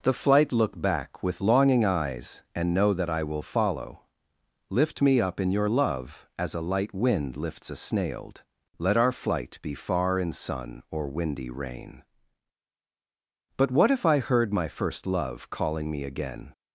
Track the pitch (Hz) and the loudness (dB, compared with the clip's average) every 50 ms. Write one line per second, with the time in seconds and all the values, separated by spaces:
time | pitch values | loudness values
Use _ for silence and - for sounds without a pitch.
0 | - 131 127 - - 143 135 147 151 - 131 113 110 101 - 87 78 98 87 73 | 2 0 0 2 4 6 6 6 6 4 2 2 2 0 0 -2 0 0 0 0
1 | 67 - - - - 90 90 - 95 104 117 131 139 139 131 123 110 98 92 85 | -4 -8 -12 -4 -2 -2 -2 0 2 4 4 6 6 4 4 4 4 4 2 2
2 | 76 69 64 60 58 - - - _ _ _ 87 85 87 87 92 104 104 98 82 | 0 -2 -4 -6 -10 -12 -14 -16 _ _ _ -2 0 2 2 4 4 2 2 0
3 | 87 80 80 80 80 73 76 76 76 - - 117 110 101 82 67 58 60 60 - | -2 -2 -2 -2 -2 -2 -4 -6 -6 -2 -2 0 0 0 -2 -4 -8 -10 -14 -18
4 | _ _ _ _ _ _ _ _ _ _ _ _ _ _ 95 113 151 156 - - | _ _ _ _ _ _ _ _ _ _ _ _ _ _ 2 2 2 0 2 2
5 | 143 139 135 123 98 92 - - 95 92 95 104 104 104 113 135 143 98 69 65 | 4 4 6 4 4 2 0 0 0 0 2 2 0 2 2 2 0 0 -2 -4
6 | 64 69 78 - - _ _ - 87 85 - 85 82 87 95 98 101 - - 95 | -6 -10 -16 -20 -20 _ _ -6 -6 -4 -4 -4 -2 -2 0 -2 -2 -2 -2 0
7 | 113 127 110 80 71 67 - 71 80 80 - - - - 73 - - - 113 104 | 0 2 2 2 0 -4 -4 -6 -6 -6 -8 -8 -12 -10 -8 -8 -6 -2 -2 -2
8 | 92 78 62 53 52 53 - - _ _ _ _ _ _ _ - 85 92 104 117 | 0 -2 -4 -8 -12 -14 -18 -20 _ _ _ _ _ _ _ -2 0 2 4 4
9 | 120 127 123 - - 110 85 71 62 - - - - 76 71 - - - 95 90 | 4 2 0 -2 -2 -2 -2 -2 -2 -8 -14 -10 -8 -8 -8 -6 -4 -2 0 2
10 | 90 92 92 92 92 85 78 - - - 78 65 62 58 58 60 - _ - 78 | 2 2 0 0 0 -2 -4 -6 -6 -4 -4 -4 -6 -8 -12 -14 -12 _ -6 -4
11 | 76 69 69 80 85 80 71 65 65 62 62 67 69 64 62 57 55 52 53 65 | -4 -4 -2 -2 -2 -2 -2 -4 -6 -8 -6 -8 -8 -8 -8 -10 -12 -14 -16 -20
12 | - _ _ _ _ _ _ _ _ _ _ _ _ _ _ _ _ _ _ _ | -20 _ _ _ _ _ _ _ _ _ _ _ _ _ _ _ _ _ _ _
13 | _ _ _ _ _ _ _ _ _ _ _ - 135 131 127 135 196 240 277 247 | _ _ _ _ _ _ _ _ _ _ _ 0 0 4 6 4 4 4 2 2
14 | - 165 151 143 - - 127 120 117 107 101 92 82 78 - - 104 82 - - | 2 2 2 2 2 2 2 2 2 2 0 -2 -2 -4 -4 -4 -4 -4 -4 -4
15 | - 95 92 87 73 64 60 60 - _ - - 90 78 78 80 76 78 78 71 | -4 -2 0 0 0 -2 -6 -10 -12 _ -6 -4 -2 -2 -2 -2 -2 -4 -4 -4
16 | 69 69 67 73 73 67 60 57 55 71 - _ _ _ | -4 -6 -4 -4 -6 -6 -6 -10 -12 -16 -18 _ _ _